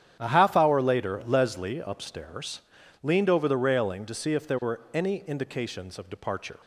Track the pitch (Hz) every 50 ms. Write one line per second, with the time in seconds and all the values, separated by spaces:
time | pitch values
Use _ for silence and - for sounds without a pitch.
0 | _ - _ _ 117 113 131 170 190 196 - 175 160 151 147 139 127 131 127 123
1 | 101 95 95 101 117 117 123 135 131 117 101 95 92 95 123 165 - 98 101 -
2 | - - - 85 78 - - 127 147 - - - _ _ _ - - - - _
3 | - 143 165 190 202 185 180 165 147 143 139 127 123 135 131 127 113 98 90 95
4 | 110 110 113 - - 151 151 147 151 - 139 127 123 117 113 - - - - 156
5 | 185 190 202 180 - - 143 143 135 - - 139 120 110 - 101 90 92 - -
6 | 92 92 104 - - 113 98 95 - - - - -